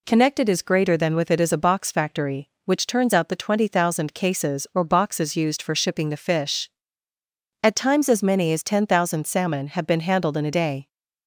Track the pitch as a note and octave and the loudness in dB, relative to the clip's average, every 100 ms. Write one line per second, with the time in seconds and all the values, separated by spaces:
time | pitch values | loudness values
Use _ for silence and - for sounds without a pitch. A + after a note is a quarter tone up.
0 | - A3+ C4 C#4 A3 F3+ - F#3 F#3+ E3 | 2 4 4 2 0 0 0 0 2 2
1 | D#3+ D#3+ E3+ E3+ E3 D#3 F3 F#3+ - F3 | 2 0 0 0 2 2 2 0 -2 -4
2 | D3+ - C#3+ C3+ C#3+ _ - F#3 - B3 | -4 -4 -4 -6 -10 _ -4 -2 0 0
3 | B3 F3+ D#3+ F#3 - G#3+ G#3+ F#3+ F3 E3+ | 2 2 0 -6 -2 0 2 2 0 0
4 | D3+ - F#3 F#3 D#3 C#3 - F#3 E3 F3 | -4 -2 -2 0 -2 -4 -4 -4 2 2
5 | G#3 - D3+ E3+ D#3 D3+ - D#3 F#3 E3+ | 2 -2 -2 0 -2 -2 -4 -2 -2 -2
6 | D3+ D3 - E3 C#3+ - - _ _ _ | -4 -4 -2 -2 -2 -6 -8 _ _ _
7 | _ _ _ _ _ _ G#3+ - B3 D4 | _ _ _ _ _ _ 0 2 0 2
8 | C#4 A3 G3 F#3+ E3 D#3+ - G#3 G#3 F3 | 2 2 2 2 0 -2 0 -2 2 0
9 | F3 D#3+ D3 F#3+ F3+ C#3+ C#3 - D#3+ E3 | 0 -4 -4 -2 -2 -4 -4 -6 -2 -2
10 | E3 F#3+ E3+ D3+ D3+ E3+ D#3+ C3+ - _ | 0 0 0 -2 -2 -2 -2 -6 -12 _
11 | _ _ | _ _